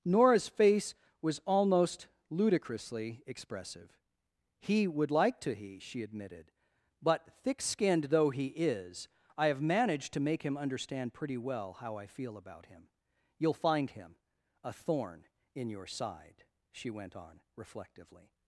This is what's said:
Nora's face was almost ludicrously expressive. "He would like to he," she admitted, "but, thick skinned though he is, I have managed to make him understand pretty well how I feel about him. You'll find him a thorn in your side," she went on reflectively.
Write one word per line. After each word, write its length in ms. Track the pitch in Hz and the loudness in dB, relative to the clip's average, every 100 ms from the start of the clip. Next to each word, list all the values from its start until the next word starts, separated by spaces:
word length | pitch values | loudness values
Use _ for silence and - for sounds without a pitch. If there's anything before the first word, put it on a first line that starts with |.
Nora's 440 | 180 196 254 226 - | 4 6 8 6 2
face 480 | - 208 208 - - _ _ | 4 6 6 -2 -14 _ _
was 180 | 160 147 | -4 -4
almost 600 | - 196 202 180 175 - - _ _ | 0 2 4 4 4 -2 -18 _ _
ludicrously 880 | 160 214 170 - 113 - 117 110 117 - | 0 2 2 0 -8 -8 -8 -8 -10 -12
expressive. 720 | 123 - 98 92 87 90 _ _ _ _ _ _ _ | -14 -10 -12 -10 -16 -18 _ _ _ _ _ _ _
"He 300 | - 214 196 | 0 2 2
would 240 | 147 151 | 0 2
like 280 | 151 214 247 | 4 2 0
to 120 | 147 | -6
he," 240 | 104 98 95 | -6 -10 -14
she 240 | - 123 | -10 -8
admitted, 500 | 107 107 98 85 80 _ _ _ _ _ | -8 -10 -12 -14 -18 _ _ _ _ _
"but, 320 | 156 165 - | 0 0 -4
thick 260 | _ 254 269 | _ -4 -4
skinned 440 | - - 196 170 | -6 0 2 2
though 260 | 143 160 151 | 4 4 4
he 160 | 127 135 | 0 -6
is, 600 | 156 165 107 90 90 - _ _ - | -2 -2 -2 -8 -14 -18 _ _ -2
I 100 | 156 | 0
have 140 | 135 | 2
managed 520 | 156 190 240 147 - | 0 2 2 -2 -4
to 60 | 151 | -4
make 240 | 143 160 | -2 -2
him 140 | 151 143 | -4 -4
understand 560 | 143 127 - 135 123 | -4 -6 -6 -6 -8
pretty 240 | - 147 123 | -8 -8 -6
well 360 | 127 123 98 | -6 -6 -8
how 240 | 92 120 107 | -10 -10 -10
I 80 | |
feel 300 | 101 - 127 | -12 -10 -10
about 320 | 104 92 82 90 | -12 -10 -10 -10
him. 220 | 85 - _ _ _ _ _ | -20 -20 _ _ _ _ _
You'll 160 | 160 | 4
find 380 | - 165 156 135 | 6 4 4 2
him 260 | 113 85 - _ _ _ _ | -6 -18 -20 _ _ _ _
a 100 | 127 | -10
thorn 540 | - - 151 101 82 _ _ _ | -6 0 0 0 -8 _ _ _
in 160 | 139 117 | -8 -8
your 180 | 101 90 | -8 -12
side," 580 | - 117 82 78 _ _ _ _ | -6 -6 -8 -20 _ _ _ _
she 200 | - 123 | -12 -10
went 260 | 107 92 98 | -10 -12 -14
on 240 | 82 82 _ - | -18 -20 _ -18
reflectively. 720 | 107 110 90 - 85 87 87 _ | -16 -14 -16 -20 -20 -20 _ _